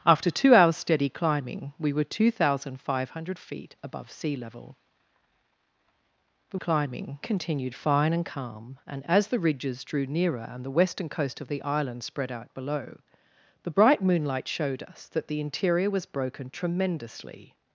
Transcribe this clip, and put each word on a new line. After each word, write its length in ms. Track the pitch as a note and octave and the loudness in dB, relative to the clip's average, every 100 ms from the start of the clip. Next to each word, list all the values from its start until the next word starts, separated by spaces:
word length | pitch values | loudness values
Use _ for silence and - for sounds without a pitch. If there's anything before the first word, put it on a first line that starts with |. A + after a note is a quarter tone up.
After 280 | - D#3 F3 | 6 4 4
two 240 | - C4+ | 4 8
hours' 220 | A#3 E3+ D#3+ | 10 8 4
steady 320 | - D3+ C#3 | 0 2 2
climbing 640 | - E3 D3 C3+ - C#3+ - | 0 0 0 -2 -8 -10 -2
we 160 | D3+ | -2
were 100 | C#3+ | 0
two 280 | D3 - A3+ | -2 2 2
thousand 500 | - D#3 C#3 C#3 C3 | 4 2 2 -4 -8
five 300 | - C3 C3 | -4 -2 -2
hundred 260 | D#3+ E3 F#3 | -6 -8 -10
feet 380 | - D3 - - | -10 -12 -12 -12
above 260 | C#3+ C3 A#2 | -10 -10 -12
sea 260 | - D#3 | -6 -4
level. 400 | C#3 A#2 A#2 A#2+ C3 _ _ _ _ _ _ _ _ _ _ _ _ _ _ _ _ _ | -4 -8 -12 -16 -20 _ _ _ _ _ _ _ _ _ _ _ _ _ _ _ _ _
The 80 | |
climbing 640 | F#3+ - D#3 C#3+ B2+ - C#3+ | -6 0 0 0 -4 -8 -10
continued 560 | - G3 - D3 B2+ | -4 -4 -2 -2 -4
fine 360 | - D#3 C#3+ D#3 | -2 2 4 4
and 140 | E3+ | 0
calm, 540 | E3+ D3 B2 G#2+ A2+ C3 - | -2 -6 -8 -10 -14 -16 -10
and 160 | C#3 C3+ | -10 2
as 200 | F#3 G3+ | 2 2
the 120 | A#3 | 0
ridges 440 | E3 C3+ C3+ B2 | 0 0 -4 -6
drew 240 | - D3 C3 | -4 -4 -2
nearer 420 | D#3 F3+ B2 A#2 | 0 0 -2 -8
and 160 | B2 | -8
the 60 | B2+ | -2
western 380 | C#3 F3+ - E3 | 2 2 0 -6
coast 320 | - C#3 - | -2 -4 -4
of 60 | B2+ | -6
the 140 | C#3+ | -6
island 420 | C#3+ D3 C#3 A#2+ | -2 -2 -2 -6
spread 280 | - - B2+ | -8 -6 -6
out 220 | A#2+ G#2+ | -6 -10
below, 440 | - C3+ D3 A2 - _ _ _ _ _ _ | -10 -4 -4 -6 -14 _ _ _ _ _ _
the 80 | - | -2
bright 300 | F3 A3 D4 | 6 6 6
moonlight 460 | F#3 F3 D3 C3 - | 4 2 2 -2 -4
showed 340 | - C#3+ C3 | -4 -2 -4
us 240 | - - - | -8 -16 -6
that 180 | E3 - | -6 -2
the 120 | D3+ | -4
interior 520 | D3 - F3+ F3 G3+ | -4 -2 2 2 2
was 160 | F#3+ - | -2 -4
broken 420 | C#3+ C3 - B2+ | -4 -4 -4 -12
tremendously. 1040 | - E3+ F3 F#3+ E3 A#2+ - - G2+ A#2+ _ _ | -4 -2 0 0 -2 -6 -12 -14 -14 -18 _ _